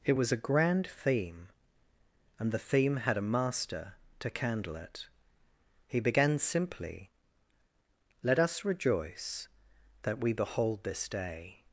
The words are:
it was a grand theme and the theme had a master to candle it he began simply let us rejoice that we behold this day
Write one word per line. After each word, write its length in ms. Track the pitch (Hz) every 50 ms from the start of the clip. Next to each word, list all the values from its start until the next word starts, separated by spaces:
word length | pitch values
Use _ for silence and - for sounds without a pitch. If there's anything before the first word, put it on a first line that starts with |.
| _
it 100 | -
was 200 | 139 131 127 113
a 60 | 131
grand 500 | 113 - - 135 151 160 170 180 185 185
theme 640 | - - - - 139 135 117 92 85 82 85 87 95 _ _ _ _ _ _ _ _ _ _ _ _ _ _ _ _ _ -
and 120 | 113 113
the 80 | 110 110
theme 380 | - - - 135 135 139 143
had 200 | 131 113 127 110
a 40 | 101
master 720 | 101 104 113 123 127 127 123 - - - 92 82 82 95 - - - - _ -
to 100 | - 117
candle 460 | - - 131 120 113 110 92 87 78
it 320 | 80 85 - - - - - _ _ _ _ _ _ _ _ _ _ _ _ _ _ _
he 120 | _ - 120
began 400 | 110 123 113 139 139 147 151 143
simply 720 | - - - 170 180 175 - - 87 82 82 90 92 _ _ _ _ _ _ _ _ _ _ _ _ _ _ _ _ _ _ _ _ _ _ _ -
let 160 | 123 131 143
us 240 | 165 165 - - -
rejoice 880 | 202 185 - - 131 107 85 78 80 - - - - - - - - _ _ _ _ _ - - - _ - -
that 180 | - 107 131
we 100 | 117 117 110
behold 500 | 104 104 - - - 117 113 110 101 -
this 260 | 101 87 - - -
day 560 | - 101 92 90 82 82 85 92 98 - _ -